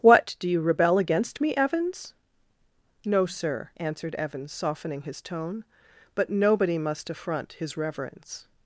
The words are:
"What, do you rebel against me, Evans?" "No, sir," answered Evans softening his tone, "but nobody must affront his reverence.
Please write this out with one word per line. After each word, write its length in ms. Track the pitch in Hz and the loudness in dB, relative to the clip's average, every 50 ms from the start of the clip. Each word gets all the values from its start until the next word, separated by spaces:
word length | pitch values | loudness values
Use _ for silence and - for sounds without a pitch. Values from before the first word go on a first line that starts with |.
"What, 340 | - 226 233 - - - - _ | 12 10 10 10 8 0 -12 _
do 100 | - 180 | -2 0
you 120 | 175 170 | 0 2
rebel 360 | 156 165 160 160 170 170 180 | 2 0 2 4 4 4 4
against 420 | 202 185 156 160 165 240 - - - | 2 2 2 0 0 0 -2 -4 -4
me, 160 | 294 311 - | -2 -2 0
Evans?" 600 | 277 269 277 - 330 339 359 370 - - - _ _ _ _ _ _ _ _ _ _ _ _ _ _ _ _ _ _ - | 0 0 0 0 -2 -2 -4 -6 -8 -16 -18 _ _ _ _ _ _ _ _ _ _ _ _ _ _ _ _ _ _ -4
"No, 220 | 208 202 196 185 | 0 2 2 2
sir," 420 | 180 - - - 156 135 110 - - _ | 0 -2 -4 -4 -2 -2 -4 -6 -12 _
answered 380 | - 175 156 156 - - 160 151 | -6 -6 -6 -4 -4 -8 -8 -6
Evans 360 | - 156 147 - 135 135 147 | -6 -6 -6 -6 -10 -12 -12
softening 520 | - - 185 156 151 - - 160 147 143 139 | -10 -4 -4 -4 -4 -4 -8 -8 -8 -8 -8
his 180 | 151 131 - | -10 -12 -12
tone, 420 | _ - 180 165 160 165 196 226 - _ _ _ _ _ _ - - _ _ | _ -10 -8 -8 -6 -8 -8 -10 -12 _ _ _ _ _ _ -20 -20 _ _
"but 120 | - 196 | -2 -2
nobody 520 | - 208 202 202 208 214 202 202 170 170 165 | 0 0 2 4 4 4 4 2 0 0 -2
must 320 | 156 151 151 - - - | -2 -4 -4 -6 -8 -10
affront 420 | 160 - - 180 160 143 - _ - | -12 -8 -6 -4 -4 -4 -6 _ -10
his 240 | - 165 147 - | -10 -8 -8 -6
reverence. 720 | 160 156 156 151 - 135 - - - - - - - - _ _ _ _ | -6 -6 -6 -6 -8 -10 -10 -12 -16 -16 -16 -16 -16 -16 _ _ _ _